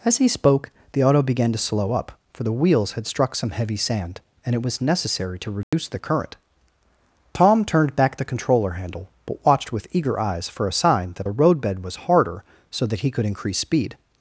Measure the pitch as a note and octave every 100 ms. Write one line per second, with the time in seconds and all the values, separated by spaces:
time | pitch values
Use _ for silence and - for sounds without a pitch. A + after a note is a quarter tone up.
0 | A#3 A#3 B3+ - C#3+ C#3 C#3 _ _ C3+
1 | C3+ D3 C3+ A#2+ A#2 A2 - G#2+ G2+ A#2+
2 | - - _ - A2 A#2 F3 C3+ G2+ -
3 | A2 - C3 - A2+ G2+ A2+ G#2+ - A2
4 | F2+ F#2 _ _ - A#2+ B2 - B2+ F3
5 | - - F#2+ F2+ - G2+ G2+ D#3+ - A#2+
6 | - D3+ - - _ _ _ _ _ _
7 | _ _ _ - F#3 A3 G#3 D#3+ D3 C3
8 | C3 - C3+ A#2+ - B2 G2 F2 F2+ F2+
9 | F#2+ _ - - D3+ C3+ - A2+ - F3+
10 | C#3+ G2+ G#2+ F2 - - G2+ - E3+ A#2
11 | F2+ F2 G2 G#2 D#3+ D#3+ A2 F#2 F#2 -
12 | - F3 G2 F2 _ _ _ - A#2 A2
13 | C#3 B2 G#2 F#2+ G#2 G2 - D#3+ G2+ -
14 | _ _